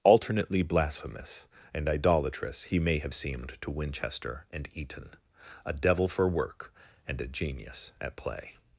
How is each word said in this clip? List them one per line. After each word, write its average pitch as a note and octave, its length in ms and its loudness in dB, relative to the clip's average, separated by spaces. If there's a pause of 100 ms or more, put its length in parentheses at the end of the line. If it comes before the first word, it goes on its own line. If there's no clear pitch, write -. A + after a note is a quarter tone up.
Alternately G#2 600 6
blasphemous - 840 -2 (260)
and D2+ 140 -2
idolatrous D2+ 760 2
he F#2 140 2
may E2 200 2
have C#2+ 140 -4
seemed B1+ 480 -4
to - 100 -6
Winchester C#2+ 840 -6
and D2 220 -8
Eton: - 360 -12 (560)
a D2 80 -4
devil F2+ 340 4
for F#2 200 2
work - 460 -2 (320)
and B1+ 140 -6
a A#1+ 60 -6
genius C2 760 -8
at - 160 -8
play. - 380 -10 (240)